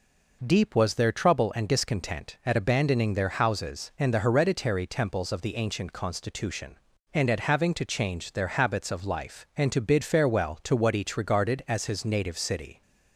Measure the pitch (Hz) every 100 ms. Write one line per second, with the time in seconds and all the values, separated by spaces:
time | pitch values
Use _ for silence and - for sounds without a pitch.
0 | _ _ _ _ 123 190 214 117 110 -
1 | 117 - 180 156 107 117 104 131 - 101
2 | - 76 - - - 117 95 123 147 123
3 | 110 98 95 - 113 104 82 71 - -
4 | 139 110 117 123 175 180 127 95 90 -
5 | 104 95 87 95 107 120 107 - 87 -
6 | 92 - - - 101 - - - _ _
7 | _ - 127 104 - 147 170 165 123 -
8 | 101 87 - - 92 - 123 98 - 90
9 | 98 82 67 - - - 139 139 107 147
10 | - 165 143 110 80 78 - 127 113 110
11 | 95 - 104 104 101 135 - 110 - 101
12 | 110 107 90 82 - 92 - - _ _
13 | _